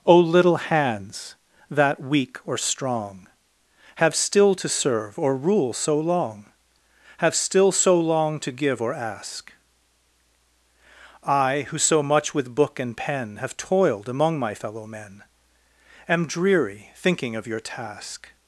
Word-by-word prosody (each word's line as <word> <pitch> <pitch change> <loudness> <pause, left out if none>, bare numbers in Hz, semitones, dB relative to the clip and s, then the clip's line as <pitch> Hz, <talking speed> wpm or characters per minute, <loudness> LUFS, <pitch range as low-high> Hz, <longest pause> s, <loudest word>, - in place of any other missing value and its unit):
O 175 -1 +9
little 175 0 +6
hands! 120 -12 -2 0.3
that, 145 +2 +2
weak 140 -2 -1
or - - -5
strong, 110 -8 -3 0.7
Have 160 -1 +2
still 200 -1 +5
to 175 - -6
serve 110 -8 -1
or 135 -4 0
rule 190 +10 +1
so 150 -1 0
long, 155 -11 -2 0.7
Have - - +2
still 190 0 +4
so 180 0 +5
long 160 -2 0
to 145 - -6
give 130 -2 -2
or 115 - -2
ask; - - -10 1.7
I, 140 0 +1
who 155 - -7
so 155 +1 +4
much 150 +1 +1
with 125 -6 -4
book 145 -1 +1
and 120 -4 -6
pen 130 -9 -6
Have 130 +4 -8
toiled 185 - 0
among 155 +5 0
my 110 -5 -4
fellow 110 +2 -11
men, 105 -2 -17 0.8
Am 170 0 +1
dreary, 140 - 0
thinking 140 -11 -2
of 110 +1 -8
your 110 -1 -6
task. - - -11
145 Hz, 140 wpm, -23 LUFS, 115-165 Hz, 1.7 s, O